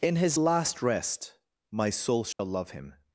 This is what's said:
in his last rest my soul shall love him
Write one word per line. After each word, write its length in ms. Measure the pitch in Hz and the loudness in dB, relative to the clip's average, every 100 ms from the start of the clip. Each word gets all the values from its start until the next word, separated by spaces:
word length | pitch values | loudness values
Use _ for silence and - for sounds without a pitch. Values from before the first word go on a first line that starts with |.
in 140 | 165 | 2
his 240 | 170 180 156 | 2 2 4
last 440 | 160 170 156 - | 4 4 0 0
rest 520 | 123 104 - - - _ _ _ _ | 0 0 -2 -8 -12 _ _ _ _
my 180 | 107 107 | 0 0
soul 320 | - - 117 | 0 0 0
shall 240 | 107 - 98 | 0 -6 -4
love 260 | 92 90 | -4 -6
him 260 | 78 71 - _ | -12 -14 -18 _